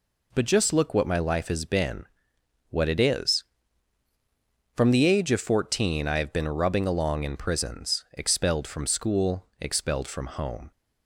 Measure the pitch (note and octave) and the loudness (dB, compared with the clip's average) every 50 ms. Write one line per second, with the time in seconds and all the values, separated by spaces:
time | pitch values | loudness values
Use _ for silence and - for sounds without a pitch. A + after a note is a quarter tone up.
0 | _ _ _ _ _ _ _ C3 A#2+ - F#3+ G#3+ - - D#3+ D#3+ D#3 - - G#2+ | _ _ _ _ _ _ _ -2 0 2 2 2 2 4 2 2 0 2 2 0
1 | E2 E2+ F2+ E2+ E2 D#2+ E2 E2+ D#2+ - F2+ D#2+ D#2+ - G2+ G2 F2 C2 A1+ G#1 | 2 2 0 0 2 2 0 0 0 -2 -4 -4 -2 0 0 0 0 0 -4 -10
2 | - _ _ _ _ _ _ _ _ _ _ _ _ _ - D#2+ D#2+ D#2 D#2+ E2 | -14 _ _ _ _ _ _ _ _ _ _ _ _ _ -2 0 0 2 2 2
3 | A#2 C#3 B2+ G1+ G1+ - - - - _ _ _ _ _ _ _ _ _ _ _ | 2 2 2 0 -2 -2 -2 -2 -4 _ _ _ _ _ _ _ _ _ _ _
4 | _ _ _ _ _ _ _ _ _ _ _ _ _ _ _ - A#2+ A#2+ B2 B2 | _ _ _ _ _ _ _ _ _ _ _ _ _ _ _ 2 4 4 6 6
5 | C#3+ E3+ F#3+ G#3 F#3 D#3+ A#2+ G#2 - - A2+ G#2+ F#2+ - - - A2+ F2+ D#2+ D2+ | 6 4 4 2 2 2 0 0 2 2 0 0 2 -2 -2 0 0 0 0 0
6 | D2 D2 D2+ D#2 D2+ C#2+ - E2+ D#2 D#2 D2+ D#2 E2+ F#2 F2+ G2+ F#2+ F#2+ F2 E2+ | -2 0 0 -2 -2 -2 -2 -2 -2 -2 0 0 0 2 2 0 0 0 0 0
7 | D#2+ D#2 D2+ D2+ D2 C#2+ C#2 - - - E2+ - - A#1 - - - - - - | 0 0 0 -2 -2 -4 -6 -6 -2 -2 -2 -2 -2 -6 -8 -12 -6 -6 -6 -6
8 | - _ - - - - - - - F2 E2 D2+ C#2+ - - - - - - - | -6 _ -14 -8 -2 -2 0 2 2 2 0 0 -4 -6 -8 -6 -4 -4 -4 -2
9 | - A2 G#2 G2 F#2+ F#2 F2+ F#2+ _ _ _ _ - D2 - - - - D2 C2+ | -2 0 0 2 2 0 -2 -4 _ _ _ _ -8 -4 -4 -4 -2 -2 -2 -2
10 | C#2 - - D2 C2+ C2+ - - D#2 C2 A#1 G1+ G#1 - _ _ _ _ _ _ | -4 -6 -8 -8 -8 -8 -6 -6 -6 -6 -6 -8 -12 -18 _ _ _ _ _ _
11 | _ | _